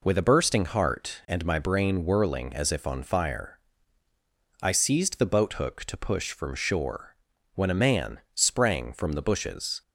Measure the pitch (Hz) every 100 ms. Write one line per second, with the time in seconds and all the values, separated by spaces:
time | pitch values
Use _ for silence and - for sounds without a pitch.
0 | - 95 92 151 - 113 82 110 80 60
1 | - - - 87 82 80 90 98 98 95
2 | 82 101 98 65 64 71 73 78 - 65
3 | 65 92 80 57 - - _ _ _ _
4 | _ _ _ _ _ _ 98 92 - 147
5 | 190 - 101 104 104 - 67 - - -
6 | - 90 - - 71 67 - 92 65 -
7 | - _ _ _ _ - 95 92 131 110
8 | 55 53 _ - - - 120 78 60 -
9 | 85 73 73 98 - - - - _